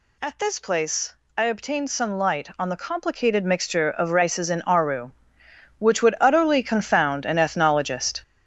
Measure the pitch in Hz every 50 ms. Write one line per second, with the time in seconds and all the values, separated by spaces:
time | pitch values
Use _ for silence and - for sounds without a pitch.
0 | _ _ _ _ - 294 - _ 392 415 - - - - 185 160 156 156 - -
1 | - - _ _ _ _ _ - 226 233 226 208 - - 294 294 285 262 - -
2 | 247 214 196 190 190 190 160 147 - - - - 185 180 180 - - - 339 349
3 | - 349 - - 247 233 208 208 185 185 180 175 - - - 170 156 151 - -
4 | 170 165 170 180 175 170 - 180 175 165 175 170 - - 180 175 160 147 139 127
5 | 120 131 - _ _ _ _ _ _ - - - - _ _ _ 208 226 214 -
6 | 233 226 208 - 240 262 285 330 330 311 294 269 233 - 226 214 196 - 208 175
7 | 156 143 139 143 135 - 160 170 160 147 - 175 160 156 147 147 143 - 131 123
8 | - - - - _ _ _ _ _